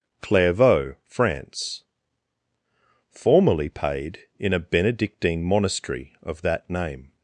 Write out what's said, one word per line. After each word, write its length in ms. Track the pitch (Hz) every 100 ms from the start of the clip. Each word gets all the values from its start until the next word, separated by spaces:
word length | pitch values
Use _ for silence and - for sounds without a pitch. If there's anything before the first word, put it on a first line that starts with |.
| _ _
Clairvaux 720 | - 98 87 90 127 82 67 67
France 760 | _ - 117 71 - - - - _ _ _ _ _ _ _ _ _ _ _ _ _
Formerly 600 | - - 160 170 82 76
paid 500 | - 73 69 76 - _ _
in 160 | 101
a 60 | 92
Benedictine 840 | 85 87 101 117 107 _ 85 82
monastery 680 | 85 104 95 - - 65 67 _
of 200 | - 80
that 280 | 87 82 -
name. 400 | 90 85 67 67 _